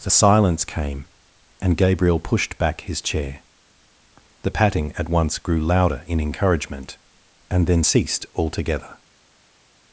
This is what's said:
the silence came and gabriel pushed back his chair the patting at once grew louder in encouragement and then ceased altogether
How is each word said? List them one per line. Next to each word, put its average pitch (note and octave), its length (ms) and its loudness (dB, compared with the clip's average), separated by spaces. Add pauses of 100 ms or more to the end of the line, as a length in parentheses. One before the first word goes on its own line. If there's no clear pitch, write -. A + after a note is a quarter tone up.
the - 60 -6
silence G2+ 560 4
came C#2+ 440 -6 (540)
and F2+ 160 2
gabriel F#2 440 2
pushed - 360 -4
back D#2+ 240 -2
his E2 200 -8
chair C#2 380 -6 (1040)
the - 80 -2
patting F2 460 0
at D#2+ 120 -6
once E2 320 0
grew E2 200 0
louder E2+ 460 2
in E2 140 -2
encouragement D2+ 760 -2 (520)
and F2+ 160 2
then E2+ 180 2
ceased - 540 -2
altogether D#2+ 600 -4 (960)